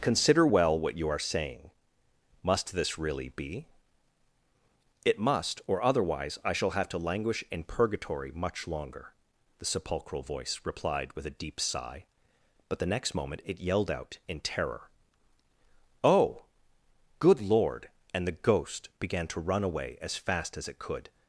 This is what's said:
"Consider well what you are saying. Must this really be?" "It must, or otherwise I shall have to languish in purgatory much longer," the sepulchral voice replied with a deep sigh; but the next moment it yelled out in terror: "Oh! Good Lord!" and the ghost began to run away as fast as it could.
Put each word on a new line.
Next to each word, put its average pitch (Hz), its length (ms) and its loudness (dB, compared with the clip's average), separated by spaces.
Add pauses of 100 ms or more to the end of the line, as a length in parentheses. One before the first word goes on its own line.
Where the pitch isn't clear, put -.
"Consider 151 460 6
well 85 340 6
what 76 160 -2
you 80 140 0
are 76 100 0
saying. 73 520 -6 (720)
Must 92 300 0
this 87 260 -2
really 69 300 -4
be?" 73 400 -10 (1400)
"It 113 160 2
must, 113 480 0
or 101 140 0
otherwise 87 600 0
I 95 120 -2
shall 98 160 0
have 90 200 -2
to 92 80 -6
languish 104 540 -2
in 85 140 -6
purgatory 82 680 -2
much 87 340 -6
longer," 76 480 -8 (440)
the 87 80 -12
sepulchral 78 560 -4
voice 67 420 -6
replied 73 480 -4
with 73 140 -10
a 71 160 -10
deep 78 180 -8
sigh; 64 460 -6 (640)
but 80 100 -4
the 87 60 0
next 104 280 -2
moment 71 300 -2
it 90 160 -6
yelled 90 320 2
out - 340 -8
in 80 140 -8
terror: - 500 -4 (1120)
"Oh! 156 440 6 (720)
Good 156 240 6
Lord!" 95 480 2 (240)
and 90 120 0
the 87 140 -2
ghost - 480 2 (120)
began 87 280 -2
to - 140 -4
run 95 220 2
away 73 360 -4
as - 160 -6
fast - 400 -4
as 90 100 -8
it - 120 -12
could. - 320 -8 (180)